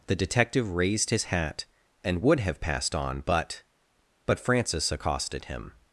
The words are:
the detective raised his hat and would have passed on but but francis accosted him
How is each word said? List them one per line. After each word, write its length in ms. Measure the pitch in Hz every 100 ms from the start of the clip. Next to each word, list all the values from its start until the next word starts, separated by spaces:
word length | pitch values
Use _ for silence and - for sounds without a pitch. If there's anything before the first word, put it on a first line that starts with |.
| -
the 80 |
detective 560 | 95 92 123 117 135 110
raised 380 | 87 92 107 -
his 160 | 110
hat 400 | - 90 76 - - _ _ _
and 200 | 101 87
would 200 | 117 160
have 200 | 95 76
passed 340 | - 65 -
on 280 | 82 69 67
but 400 | 67 85 - - _ _ _ _ _ _ -
but 140 | 90
francis 520 | - 123 - 82 -
accosted 540 | 73 78 71 - 65 -
him 260 | 62 50 - _